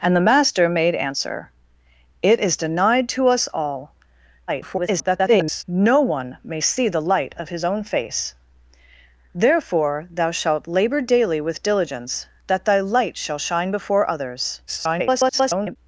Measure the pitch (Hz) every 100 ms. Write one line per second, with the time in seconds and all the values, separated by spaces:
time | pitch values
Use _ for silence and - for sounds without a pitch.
0 | 180 180 185 269 285 - 170 170 170 170
1 | 139 139 - 110 - _ _ _ _ _
2 | _ _ 185 233 190 - 160 165 202 247
3 | 247 - 254 247 - 160 147 135 147 _
4 | _ _ _ _ - 143 - - 175 180
5 | - 185 190 214 156 - - 180 208 277
6 | 254 147 127 131 - 156 - - 240 160
7 | 156 185 135 - 160 170 170 208 208 156
8 | 113 - - - _ _ _ _ _ -
9 | _ _ _ 175 233 330 - 170 147 147
10 | 175 170 165 165 165 151 165 180 220 294
11 | 247 247 214 156 151 165 208 202 165 127
12 | 123 - - _ - 190 214 196 196 240
13 | 202 - - 147 - 175 185 196 - 202
14 | - 160 127 123 - - - - 160 165
15 | - 254 262 - 262 185 208 -